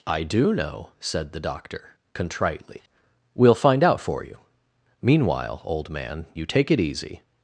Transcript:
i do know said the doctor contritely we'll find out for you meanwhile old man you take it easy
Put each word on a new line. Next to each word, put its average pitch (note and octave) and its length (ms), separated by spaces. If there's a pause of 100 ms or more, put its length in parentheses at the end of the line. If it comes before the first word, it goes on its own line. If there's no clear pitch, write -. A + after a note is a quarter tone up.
i D#2+ 160
do A2+ 300
know D2+ 360 (100)
said D#2+ 320
the E2 80
doctor - 560 (180)
contritely - 680 (540)
we'll B2 200
find C#3 280
out F3 160
for C#2 240
you - 180 (640)
meanwhile D#2+ 640
old D#2 260
man D2 440
you D#2+ 120
take C#3+ 260
it C3 80
easy - 420 (220)